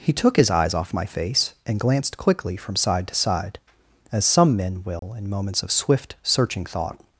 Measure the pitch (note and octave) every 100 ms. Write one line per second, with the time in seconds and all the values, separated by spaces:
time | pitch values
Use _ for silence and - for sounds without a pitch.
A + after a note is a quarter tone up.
0 | - D3 B3 B3+ A#2 E2+ E2 E2+ E2 F2+
1 | F2 - F2 C3+ - _ - G#2+ B2 C#3
2 | - - - F#3 - F#2 - G2 - F2+
3 | F#2 - - F2+ - - _ _ _ _
4 | _ A2 - - E3+ G#2 F#2 F#2 F#2+ E2+
5 | F2+ A2+ G2 G2+ G2 F#2+ F#2+ - - C#3
6 | - - - - A#2+ F#2+ E2+ F2+ E2 -
7 | -